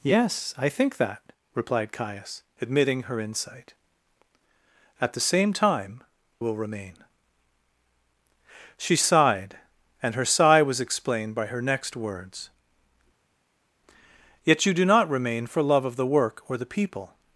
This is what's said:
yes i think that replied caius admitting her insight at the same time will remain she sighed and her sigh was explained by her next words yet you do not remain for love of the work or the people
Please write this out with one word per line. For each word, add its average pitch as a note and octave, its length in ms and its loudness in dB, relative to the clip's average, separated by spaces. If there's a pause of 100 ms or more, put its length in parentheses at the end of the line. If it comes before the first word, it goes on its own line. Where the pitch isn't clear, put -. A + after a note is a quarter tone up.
yes G#3+ 560 0
i C3 100 0
think B3+ 300 0
that G#2 240 -2 (320)
replied A2+ 380 -2
caius G#2 500 -10 (180)
admitting C3 440 0
her A#2 160 -8
insight A2 560 -10 (1200)
at B2 140 -2
the - 60 -8
same G3 340 2
time B2 500 0 (360)
will A2+ 180 -4
remain G#2 480 -10 (1700)
she - 180 0
sighed A2+ 640 2 (440)
and A#2 120 -2
her B2+ 100 -2
sigh D#3 380 6
was C3 180 -2
explained A2 540 -4
by A2 120 -4
her B2 140 -8
next C3+ 340 -4
words F#2+ 560 -10 (1900)
yet D#3+ 200 4
you G3 80 2
do F3+ 120 2
not G3 240 4
remain A#2+ 380 -2
for D#3+ 160 -2
love C#3+ 220 2
of A#2+ 120 -4
the C3 100 0
work C3 400 0
or C3 100 -6
the A#2+ 100 -8
people F#3+ 500 -6 (180)